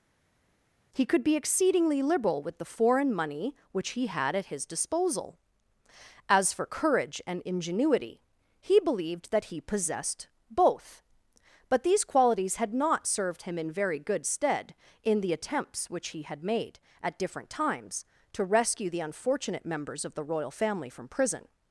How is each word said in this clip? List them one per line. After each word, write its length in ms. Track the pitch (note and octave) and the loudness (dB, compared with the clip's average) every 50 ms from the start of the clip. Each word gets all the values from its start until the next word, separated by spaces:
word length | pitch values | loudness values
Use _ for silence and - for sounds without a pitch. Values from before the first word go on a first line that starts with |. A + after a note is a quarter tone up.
| _ _ _ _ _ _ _ _ _ _ _ _ _ _ _ _ _ _ _ | _ _ _ _ _ _ _ _ _ _ _ _ _ _ _ _ _ _ _
He 120 | - B3+ | -2 2
could 180 | - - E4 A#3 | 2 2 2 4
be 120 | D4+ D#4 | 2 2
exceedingly 680 | D4+ - - - - F#4+ F#4 - F4+ E4 D#4+ D4 C4+ | 2 0 -2 0 4 4 4 4 4 4 4 2 2
liberal 400 | C4+ C#4+ E4+ D#4 G#3+ F#3+ D#3 C#3+ | 2 2 2 2 2 0 0 0
with 160 | D3 E3+ - | -4 -8 -8
the 80 | _ E3+ | _ -12
foreign 480 | - - - A3+ A#3 B3+ C4+ C#4+ C#4 A3 | -12 0 2 4 6 6 4 4 2 2
money 420 | E3+ D#3+ D3+ C#3+ D3 F3+ C4+ D4 _ _ _ | 0 -2 -2 -4 -4 -4 -6 -6 _ _ _
which 200 | - F#3+ F3+ - | -4 -4 -4 -2
he 160 | - A#3+ C4 | -4 -2 -2
had 280 | G#3 E3+ D#3+ C3 C#3 D#3+ | -2 0 0 0 0 0
at 120 | G3 F#3 | -2 -4
his 180 | - D#3 C#3 - | -4 -8 -8 -8
disposal. 720 | _ - - - _ D#4+ E4 F#4 F#4 B3+ F3+ - - - _ _ _ _ _ _ _ _ _ _ _ - - - - - - _ | _ -4 -6 -4 _ 0 0 2 2 0 -2 -6 -8 -16 _ _ _ _ _ _ _ _ _ _ _ -20 -20 -20 -20 -20 -20 _
As 260 | - G3 F#3+ G3 - - | 4 4 4 6 2 -2
for 120 | - E3+ | -2 -6
courage 560 | - - - D4+ D#4+ C4+ F#3+ B2+ D3 - - - | -6 -4 0 2 4 4 4 2 -2 -8 -12 -8
and 160 | F3+ F3+ E3+ - | -8 -8 -6 -4
ingenuity, 800 | - F#3 F3+ E3 E3+ F3 G#3 C#4 D#4+ C4+ D#3 B2+ A2+ - _ _ _ _ _ _ _ _ _ | -4 -4 -4 -2 -2 0 2 4 4 2 2 0 -6 -14 _ _ _ _ _ _ _ _ _
he 200 | _ - F#4+ G#4 | _ 4 4 6
believed 520 | F#4 E4 C4+ F#3+ E3 D#3+ F3 E3+ - - | 6 4 0 0 -2 -4 -6 -8 -6 -2
that 140 | - G#3+ - | -2 -2 -2
he 160 | - E3+ D3 | -2 -10 -10
possessed 680 | _ - G#3+ G#3 F3+ - C#3 A2 - - - - - _ _ _ _ _ | _ -4 -4 -4 -2 -2 -4 -4 -4 -6 -8 -8 -14 _ _ _ _ _
both, 520 | A3 F4 F4+ C4+ D3+ - - - - - _ _ _ _ _ _ _ _ _ _ - _ _ _ | 2 4 6 6 4 2 -8 -20 -20 -20 _ _ _ _ _ _ _ _ _ _ -20 _ _ _
but 140 | B3+ A#3+ - | 0 2 4
these 200 | E4+ F#4+ G#4 - | 2 2 2 2
qualities 540 | - - C4+ B3+ A#3+ A3+ F#3+ F#3+ F#3+ - | 2 4 6 6 6 4 2 0 -4 -2
had 160 | - A#3 G#3 A3 | -2 -2 -2 0
not 340 | C4 C#4+ D#4+ D4 - - | 0 2 2 0 0 0
served 360 | - - - G3 F3+ E3 - - | -4 -2 0 -2 -2 -4 -6 -8
him 140 | F#3 F3 | -6 -6
in 140 | E3+ D#3+ D#3+ | -4 -4 -4
very 260 | D#3+ G3 G3+ F#3+ D#3+ | -2 -2 0 0 -2
good 280 | C#3 D3 - G3+ E3+ C3+ | -4 -2 -2 -2 -2 -2
stead 500 | - - - D4 C#4+ G#3 A2+ - - - _ _ - _ _ _ | -4 -4 0 0 0 0 0 -2 -8 -20 _ _ -20 _ _ _
in 180 | A3 G#3+ G#3+ | 2 2 2
the 120 | F#3+ F3+ D#3+ | 2 0 -2
attempts 560 | D#3 - - D4 C#4+ - _ - - - - | -2 -4 -4 -4 -4 -4 _ -8 -8 -8 -6
which 200 | F3+ E3+ - - | -8 -8 -8 -8
he 140 | - D#3+ D3 | -10 -10 -10
had 200 | - D#3 D3 D#3+ | -10 -10 -8 -4
made 360 | G3 A3+ A3 C#3 F#2+ - - _ _ _ _ | -2 -2 -2 -2 -6 -10 -20 _ _ _ _
at 160 | - F3 D#3+ | -8 -8 -4
different 320 | - F#3+ F3 - C#3+ A2+ _ | -4 -6 -4 -4 -10 -12 _
times 560 | - - D#4 D4 F#3+ B2 A2 G#2 - - - _ _ _ _ _ - | -4 -2 -2 -2 -2 -4 -8 -10 -12 -12 -12 _ _ _ _ _ -4
to 100 | - G3 | -4 0
rescue 460 | F3+ G#3 A3+ A#3+ - - - G#3+ F3 | 4 4 4 4 2 -2 -4 -4 -4
the 100 | E3 F3 | -4 -4
unfortunate 680 | D#3+ D#3 - - - B3+ C4+ C#4 - - F#3 - - | -4 -6 -8 -4 -2 -2 -2 0 -2 -4 -6 -6 -4
members 400 | E3 E3 D3 D3 - B2 D3+ - | -6 -6 -6 -6 -8 -8 -8 -8
of 80 | D#3 - | -8 -6
the 100 | - D3+ | -8 -6
Royal 280 | C#3+ E3 D#3 C#3+ B2+ | -4 -2 -4 -4 -6
Family 380 | - - A3 G#3+ G#3 F3+ C#3 B2 | -2 -2 -2 0 0 -4 -6 -8
from 180 | - - A#2+ | -12 -14 -16
prison. 400 | - - - C4 - - - - _ _ _ _ _ | -8 0 0 0 0 0 -6 -10 _ _ _ _ _